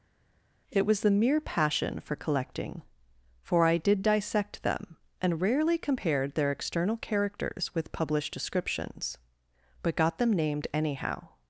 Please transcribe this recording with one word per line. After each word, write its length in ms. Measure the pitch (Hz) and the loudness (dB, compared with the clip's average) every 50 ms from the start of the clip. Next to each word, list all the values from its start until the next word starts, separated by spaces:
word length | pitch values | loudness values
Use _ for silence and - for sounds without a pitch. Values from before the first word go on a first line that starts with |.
| _ _ _ _ _ _ _ _ _ _ _ _ _ _ | _ _ _ _ _ _ _ _ _ _ _ _ _ _
It 160 | - 202 - | 0 0 2
was 140 | 202 214 - | 2 2 4
the 100 | - 208 | 4 4
mere 300 | 196 202 220 254 294 311 | 4 6 4 4 2 2
passion 600 | 302 - - - 156 151 - - 156 - - - | 0 -2 0 0 0 0 0 -2 -2 -2 -4 -6
for 160 | - - 147 | -6 -6 -6
collecting, 640 | - - - 147 135 127 - - - - - - 160 - - _ _ - _ - - _ - - - | -4 0 0 0 0 0 -2 -6 -8 -8 -6 -8 -12 -14 -16 _ _ -20 _ -20 -20 _ -20 -20 -20
for 220 | _ - 180 170 165 | _ 0 2 4 4
I 140 | 165 165 170 | 4 4 2
did 240 | - 202 208 196 | 4 2 2 4
dissect 600 | 196 214 214 214 202 - - 208 202 - - - | 4 2 2 2 0 0 -2 -2 -2 -2 -10 -4
them, 340 | - 113 76 - - - 160 _ _ _ _ _ | -2 -2 -2 -2 -6 -12 -16 _ _ _ _ _
and 200 | - 180 170 156 | 0 0 0 2
rarely 380 | 180 202 247 294 311 320 339 330 | 2 2 2 2 2 2 0 0
compared 560 | - - 269 - - 170 147 135 135 139 - | 0 -2 -2 0 0 0 0 0 0 0 0
their 160 | - 147 143 | 0 0 0
external 460 | 143 - - - - 165 175 196 233 | 0 -2 -6 -4 -2 0 0 0 -2
characters 800 | 226 - - 220 202 202 202 - - - - - - - - _ | -4 -4 -2 -2 0 0 -2 -4 -4 -6 -6 -4 -6 -10 -4 _
with 180 | 165 160 - | -4 -4 -4
published 400 | - - 160 139 151 151 147 - | -4 -4 -2 0 0 0 0 -4
descriptions, 840 | - - - - - 143 139 - - - - - - - - - - - _ _ _ _ _ _ _ _ _ _ _ - | -8 -8 -10 -4 -4 -4 -2 -2 -4 -4 -6 -6 -8 -10 -10 -10 -10 -14 _ _ _ _ _ _ _ _ _ _ _ -4
but 140 | - 170 156 | -4 -2 0
got 220 | - 160 165 - - | 2 0 0 2 0
them 140 | 240 240 | 0 2
named 340 | 214 175 156 151 147 147 147 - - | 2 2 2 0 0 -2 -4 -2 -2
anyhow. 540 | 151 156 151 143 - - - - - 170 - - _ _ | -2 -2 -2 -4 -4 -4 -4 -4 -6 -10 -18 -20 _ _